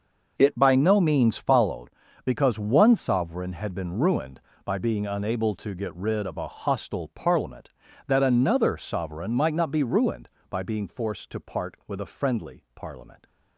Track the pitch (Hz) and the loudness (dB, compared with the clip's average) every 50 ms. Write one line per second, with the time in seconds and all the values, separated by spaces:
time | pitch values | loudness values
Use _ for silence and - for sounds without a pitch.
0 | _ _ _ _ _ _ _ - 135 147 - 120 139 135 131 131 143 180 202 208 | _ _ _ _ _ _ _ 4 4 4 6 4 4 4 6 6 6 4 4 4
1 | 180 156 151 139 120 113 - - - - 135 123 110 90 65 60 64 - _ _ | 4 4 4 6 4 4 2 0 2 4 4 4 4 2 -2 -6 -12 -16 _ _
2 | _ _ _ - _ 131 123 - 143 131 107 104 104 104 117 151 202 240 240 - | _ _ _ -6 _ -2 0 2 2 0 2 0 -2 2 4 6 6 6 6 4
3 | - - 107 92 87 82 82 90 90 90 92 82 107 104 92 95 92 87 87 104 | 2 0 0 0 0 -4 -6 -6 -6 -6 -6 -6 -6 -6 -4 -4 -6 -4 -2 0
4 | 143 185 180 98 67 67 67 - _ _ _ _ _ - 98 98 95 113 110 104 | 0 0 0 -2 -4 -8 -14 -20 _ _ _ _ _ -6 -6 -2 -2 -2 -2 -2
5 | 104 101 101 101 101 107 117 117 113 110 101 - - 107 95 87 98 90 80 85 | -2 -4 -4 -4 -2 -2 -2 0 -2 -2 -2 -4 -8 -8 -6 -6 -6 -8 -6 -6
6 | 95 107 110 107 101 92 78 80 80 80 - - - 143 135 127 - - - 92 | -4 -4 -2 -2 -4 -6 -6 -6 -8 -8 -10 -6 -2 -2 -2 -2 -4 -8 -6 -6
7 | 82 - _ - - 170 180 156 95 73 120 120 - - _ _ _ - - - | -6 -8 _ -4 -2 0 0 0 -2 -6 -10 -16 -20 -20 _ _ _ -20 -20 -20
8 | - - 135 135 135 131 123 120 131 165 233 269 247 135 90 78 - - - 90 | -4 0 2 2 4 4 4 4 4 2 2 2 2 0 0 -2 -8 -6 -4 -4
9 | 82 78 78 78 87 104 117 123 147 165 151 165 170 147 139 156 139 117 135 214 | -4 -6 -6 -8 -6 -4 -2 0 0 0 0 -2 -2 -2 0 -2 0 0 0 0
10 | 262 185 67 62 - - _ _ _ _ - 92 92 95 110 107 101 95 _ - | 0 0 -2 -6 -14 -20 _ _ _ _ -6 -6 -4 -4 -4 -4 -4 -6 _ -6
11 | 113 110 104 - - _ - - _ - - 104 90 92 - _ _ - 101 92 | -4 -4 -4 -6 -10 _ -10 -12 _ -6 -6 -6 -6 -6 -10 _ _ -10 -8 -8
12 | 98 - - _ - 131 123 107 85 69 65 76 _ _ _ - - 82 73 64 | -8 -10 -6 _ -2 -2 -2 -2 -4 -8 -14 -18 _ _ _ -12 -10 -10 -10 -12
13 | 60 57 - _ _ _ _ _ _ _ _ | -14 -18 -20 _ _ _ _ _ _ _ _